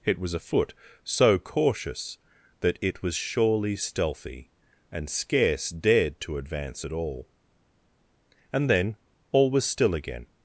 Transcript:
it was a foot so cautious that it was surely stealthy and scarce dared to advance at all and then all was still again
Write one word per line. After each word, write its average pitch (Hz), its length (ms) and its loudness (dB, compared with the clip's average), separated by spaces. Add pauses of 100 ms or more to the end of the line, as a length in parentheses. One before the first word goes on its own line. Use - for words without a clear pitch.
it 98 140 0
was 87 160 -4
a 82 60 -4
foot - 340 -2 (300)
so 110 340 4
cautious - 800 -2 (440)
that 87 200 0
it 95 220 -4
was 87 120 -4
surely 107 640 0
stealthy 71 760 -6 (400)
and 78 200 -8
scarce 104 600 0
dared 85 500 2
to 73 180 -6
advance 71 480 -8
at 73 80 -6
all 76 360 -6 (1200)
and 139 180 0
then 101 260 2 (360)
all 135 180 6
was 135 140 2
still 101 300 2
again 62 320 -8 (200)